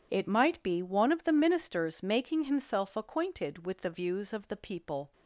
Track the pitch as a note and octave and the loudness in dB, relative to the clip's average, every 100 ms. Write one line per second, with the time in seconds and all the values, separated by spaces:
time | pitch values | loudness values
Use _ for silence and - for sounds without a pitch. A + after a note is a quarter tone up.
0 | _ F#3+ F3+ G#3+ D4 F4 F#3 F3 F3+ G3 | _ -4 2 4 4 2 -2 -2 0 2
1 | A#3+ E4 - D#4 D#4+ F4 - F3+ D#3+ - | 4 2 4 4 6 2 0 -2 -2 -4
2 | F#3+ A3+ C4+ D#4+ C4+ C#4 - D4 D4 A3 | 0 0 0 -2 0 0 0 -2 0 -6
3 | - D#4+ F#4 - D3+ D3+ E3+ F#3 F3+ E3 | -4 -4 -2 -4 -6 -4 -8 -4 -6 -2
4 | F3 F#3 G3+ G#3+ - G3+ - F3 - C#3 | -2 -2 -4 -8 -6 -10 -8 -10 -4 -6
5 | C#3+ _ | -6 _